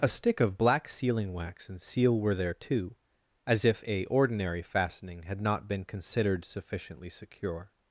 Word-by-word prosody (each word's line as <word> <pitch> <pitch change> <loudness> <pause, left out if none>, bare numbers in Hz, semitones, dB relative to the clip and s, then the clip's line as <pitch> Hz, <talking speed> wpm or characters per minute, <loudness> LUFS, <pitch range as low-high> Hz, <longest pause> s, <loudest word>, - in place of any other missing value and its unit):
A - - +8
stick 235 -6 +1
of 105 -6 +3
black 120 +7 +4
sealing 115 -6 -1
wax 85 0 -9
and 95 -1 -11
seal 125 +4 +3
were 105 -1 +2
there 90 -3 -2
too, 110 -10 -3 0.5
as 110 -3 +3
if 115 -2 +3
a 100 -4 -1
ordinary 105 -10 +2
fastening 90 -2 -3
had 100 +3 -7
not 105 0 0
been 100 -2 -3
considered 100 -1 -1
sufficiently - - -9
secure. 85 +4 -9
100 Hz, 165 wpm, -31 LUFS, 90-115 Hz, 0.5 s, A